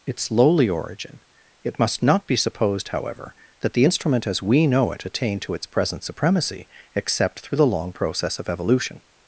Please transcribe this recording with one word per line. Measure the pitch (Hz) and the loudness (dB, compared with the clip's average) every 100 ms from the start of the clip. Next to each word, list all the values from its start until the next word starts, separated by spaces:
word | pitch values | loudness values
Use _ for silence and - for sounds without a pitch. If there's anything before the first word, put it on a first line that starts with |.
Its | - - - | -8 -8 -2
Lowly | 110 135 175 113 | 4 6 6 2
Origin. | 82 82 95 - - _ _ _ _ | 0 -6 -12 -14 -16 _ _ _ _
It | 120 - | -8 0
must | 117 - | 0 2
not | 123 196 | 2 2
be | - | 0
supposed, | 131 - - 107 98 - | -2 -2 0 0 0 -4
however, | - - - - _ - _ | -6 -6 -10 -16 _ -20 _
that | 117 | -2
the | - | 4
instrument | 143 - 160 123 110 | 4 4 0 0 0
as | 92 | -2
we | 98 139 160 | 2 4 4
know | 127 104 | 4 2
it | - | -2
attained | - - 117 101 | -8 -4 -4 -4
to | - | -6
its | 85 - | -8 -4
present | - 90 90 | -2 -2 -4
supremacy | - - 151 190 - 98 - - - | -10 -2 0 2 -2 -8 -16 -20 -6
except | 101 - - 95 - | -6 -4 -2 -2 -2
through | - 139 | -6 2
the | 139 | 2
long | 90 87 | 2 -4
process | - 80 78 82 - | -4 -4 -2 -4 -4
of | 95 | -6
evolution. | 85 87 127 - - _ _ | -2 2 2 0 -10 _ _